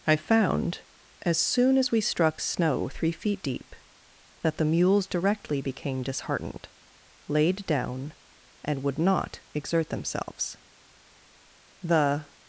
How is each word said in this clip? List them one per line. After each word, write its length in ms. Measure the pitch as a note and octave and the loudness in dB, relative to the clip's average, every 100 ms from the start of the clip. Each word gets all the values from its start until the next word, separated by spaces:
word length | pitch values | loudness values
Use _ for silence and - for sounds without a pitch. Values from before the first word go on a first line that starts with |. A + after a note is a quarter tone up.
| - | 2
I 80 | |
found, 640 | - - A3+ G3 - F3 - - - - - | 0 4 2 4 2 0 -4 -12 -20 -20 -4
as 160 | F3 E3 | 0 2
soon 380 | - - C4 C4 | 2 2 4 4
as 140 | B3+ | 4
we 100 | A3+ | 0
struck 400 | - - D#3+ - | 0 2 2 2
snow 480 | - - E3 C3 F2+ | -4 0 2 2 -2
three 240 | - E3 | -2 -2
feet 300 | E3+ G#3 G3 | -2 -4 -2
deep, 340 | - B2 - - - - - - - - | -4 -6 -10 -20 -20 -20 -20 -20 -20 -4
that 140 | D#3+ - | -4 0
the 100 | D3+ | 2
mules 400 | E3 F3+ G3+ F#3+ | 4 4 4 0
directly 540 | F3+ F#3+ G#3 - C#3+ | 0 0 -2 -2 -4
became 420 | C#3 C3 D3 C3 | -2 -4 -4 -4
disheartened, 680 | C3 C3 - C#3+ E2 - - - - - - - - | -4 -6 -4 -4 -4 -10 -14 -20 -20 -20 -20 -20 -2
laid 380 | D3+ D#3+ F#3+ - | 2 2 0 -2
down, 480 | C#3+ B2 B2+ C#3+ - - - - - | 0 0 -6 -8 -12 -20 -20 -20 -10
and 180 | - C#3 | -4 -2
would 160 | C#3 C#3 | -2 2
not 440 | F3+ F3 - - - | 2 2 -2 -10 -8
exert 360 | D3+ - E3 D#3+ | -8 -2 -2 -2
themselves. 680 | - - - - - - - - - - - - - - - - - - - | -6 -4 -6 -6 -8 -10 -10 -20 -20 -20 -20 -20 -20 -20 -20 -20 -20 -20 -12
The 460 | D#3+ E3 C#3+ D3 D3+ - | 2 4 4 0 -6 -20